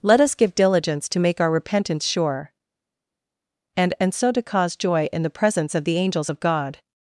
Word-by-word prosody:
Let 220 Hz, +4 st, +7 dB
us 290 Hz, -1 st, +5 dB
give 220 Hz, -6 st, +1 dB
diligence 170 Hz, -6 st, +2 dB
to 180 Hz, -, -1 dB
make 175 Hz, 0 st, +1 dB
our 165 Hz, -1 st, +2 dB
repentance 165 Hz, -1 st, -1 dB
sure, 145 Hz, -4 st, -2 dB, 1.2 s
and 180 Hz, 0 st, +2 dB
and 185 Hz, 0 st, +1 dB
so 245 Hz, +5 st, +1 dB
to 250 Hz, -1 st, -1 dB
cause 185 Hz, -6 st, -2 dB
joy 170 Hz, -6 st, 0 dB
in 165 Hz, -, -4 dB
the 160 Hz, -, -1 dB
presence 175 Hz, -3 st, -1 dB
of 165 Hz, -, -1 dB
the 170 Hz, +2 st, -1 dB
angels 175 Hz, -4 st, -1 dB
of 150 Hz, -, -6 dB
God. 155 Hz, -5 st, -2 dB
175 Hz, 195 wpm, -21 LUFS, 160-190 Hz, 1.2 s, Let